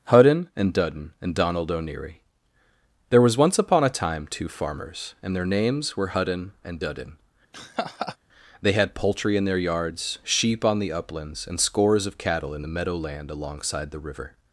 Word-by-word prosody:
Hudden 145 +8 +8
and 100 -3 +1
Dudden 75 -1 -2
and 90 - -4
Donald 85 -2 0
O'Neary 80 -3 -7 0.9
There 120 - +10
was 120 -1 +6
once 155 +7 +6
upon 185 -8 +5
a - - +5
time 80 - -3
two - - -6
farmers, - - -8
and 95 - -4
their 90 -1 -2
names 120 +10 0
were 95 -1 -2
Hudden 95 0 -2
and 85 -2 -10
Dudden. 75 - -7 1.5
They 100 - +4
had 100 -1 +2
poultry 100 +1 0
in 100 - +1
their 95 -1 +1
yards, 85 -1 -2
sheep 115 0 +2
on 105 -1 +4
the 100 -5 -3
uplands, 80 -2 -8
and 85 -2 -3
scores 105 +1 +4
of 100 0 -9
cattle 80 -3 -2
in 75 0 -9
the - - -9
meadow 85 +2 -3
land 75 -3 -8
alongside 75 0 -6
the 75 - -10
river. 75 -1 -11
90 Hz, 175 wpm, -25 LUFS, 80-105 Hz, 1.5 s, There